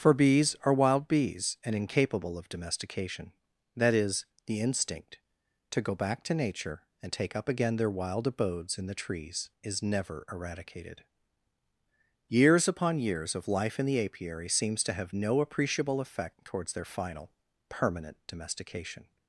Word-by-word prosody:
For 155 -2 +9
bees 145 +2 +7
are 140 - +6
wild 135 +1 +5
bees 105 - +1
and 115 -2 -2
incapable 105 - +1
of 85 +1 -12
domestication; 90 +1 -5 0.4
that 120 0 +5
is, 100 -3 +2 0.2
the 110 -2 -2
instinct 120 +3 -1 0.5
to - - 0
go - - -2
back - - -3
to - - 0
nature 95 - -4 0.2
and - - -10
take - - -3
up 105 +4 -4
again 120 -4 +1
their 110 -2 +1
wild 95 +3 -3
abodes 95 -8 -2
in 95 - -6
the 100 - -7
trees 85 -3 -6
is 100 -1 -3
never 95 -6 -3
eradicated. 90 +1 -11 1.2
Years 155 +8 +8
upon 175 -3 +1
years 95 - -1
of 95 - -7
life 105 +4 -1
in 135 - +2
the 135 -4 +2
apiary 85 -3 -8
seems 110 0 +3
to - - -1
have 95 -3 -7
no 105 +8 +2
appreciable 145 -2 0
effect 135 - -7
towards - - -5
their - - -7
final, - - -8 0.3
permanent 80 -3 -2
domestication. - - -9
110 Hz, 155 wpm, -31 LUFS, 95-135 Hz, 1.2 s, For